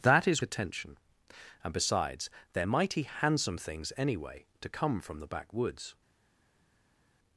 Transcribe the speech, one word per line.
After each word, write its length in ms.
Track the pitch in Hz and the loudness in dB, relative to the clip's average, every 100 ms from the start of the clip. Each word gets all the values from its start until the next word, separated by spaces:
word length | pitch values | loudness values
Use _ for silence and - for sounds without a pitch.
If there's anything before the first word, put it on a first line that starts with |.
That 260 | 127 151 190 | 8 8 6
is 160 | 156 | 2
attention, 560 | 117 - 98 - 80 71 _ _ _ - - - | 0 -2 -4 -6 -10 -14 _ _ _ -20 -20 -10
and 120 | 95 | -4
besides 560 | 87 - 98 73 64 - - - | 0 2 2 0 -4 -10 -12 -6
they're 120 | 90 | -2
mighty 380 | 87 131 - - | 2 2 2 0
handsome 560 | 135 - 151 151 - 85 | -4 0 4 4 2 -4
things 340 | - 78 78 - | -6 -8 -8 -2
anyway 480 | 143 101 69 67 - _ | 0 0 -6 -12 -18 _
to 80 | - | -10
come 320 | - 156 104 | -2 0 0
from 180 | - 78 | -4 -10
the 80 | 76 | -6
backwoods." 680 | 80 - 107 117 - - - _ _ _ _ _ _ _ _ _ _ _ _ _ | -8 -6 -2 -2 -4 -14 -16 _ _ _ _ _ _ _ _ _ _ _ _ _